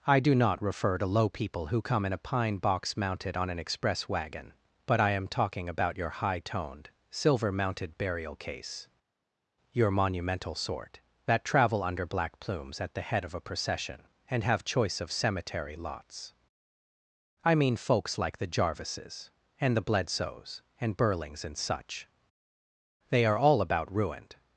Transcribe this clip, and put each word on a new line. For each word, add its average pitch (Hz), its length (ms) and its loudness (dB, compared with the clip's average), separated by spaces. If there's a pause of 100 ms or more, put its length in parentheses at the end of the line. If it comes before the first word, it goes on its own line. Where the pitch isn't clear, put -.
I 139 120 8
do 139 140 6
not 113 300 4
refer 98 340 2
to 95 80 2
low 104 240 4
people 87 380 -4
who 117 120 0
come 107 260 0
in 95 80 0
a 92 40 -4
pine 113 400 -2
box - 400 0
mounted 95 400 -2
on 92 140 0
an 87 80 -4
express - 500 -2
wagon, 78 440 -6 (340)
but 117 120 4
I 104 120 6
am 95 160 -2
talking 98 420 -2
about 87 260 0
your 82 140 -4
high 95 300 -2
toned, 78 500 -8 (220)
silver 113 400 2
mounted 95 480 -4
burial 82 360 -4
case, - 520 -12 (840)
your 117 180 4
monumental 92 680 0
sort, - 440 -8 (280)
that 117 180 2
travel 113 360 4
under 90 240 -2
black 85 360 -4
plumes 73 400 -6
at 92 120 -6
the 95 100 -6
head 101 200 -2
of 82 100 -10
a 87 60 -6
procession - 600 -6 (280)
and 120 140 -2
have 110 220 0
choice - 360 0
of 90 100 -6
cemetery 90 640 -4
lots - 580 -12 (1120)
I 165 120 6
mean 131 220 4
folks - 400 2
like 85 200 -4
the 98 100 -4
Jarvises, - 840 -4 (320)
and 123 160 4
the 110 40 2
Bledsoes - 800 -2 (200)
and 110 160 -2
Burlings, 82 480 0
and 76 120 -8
such. - 520 -8 (1000)
They 123 160 4
are 107 120 4
all 135 240 6
about 85 320 0
ruined. 92 440 -2 (180)